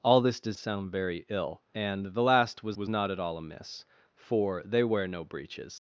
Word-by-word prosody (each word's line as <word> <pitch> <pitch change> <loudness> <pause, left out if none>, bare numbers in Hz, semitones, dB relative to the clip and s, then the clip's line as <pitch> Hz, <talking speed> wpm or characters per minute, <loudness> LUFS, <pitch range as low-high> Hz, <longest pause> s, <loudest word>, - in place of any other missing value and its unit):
All 125 +2 +9
this 125 -1 +2
does 110 -4 -5
sound 100 -2 -4
very 90 -2 -3
ill, - - -4
and 100 -2 -2
the 110 +5 -1
last 125 -3 +5
was 105 -2 -4
was 105 +1 -5
not 105 -2 0
at 95 - -4
all 85 -2 -3
amiss, 80 -1 -12 0.3
for 100 -6 0
they 120 +4 +3
wear 110 -5 +2
no 85 -3 -7
breeches. - - -11
100 Hz, 205 wpm, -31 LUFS, 95-115 Hz, 0.3 s, All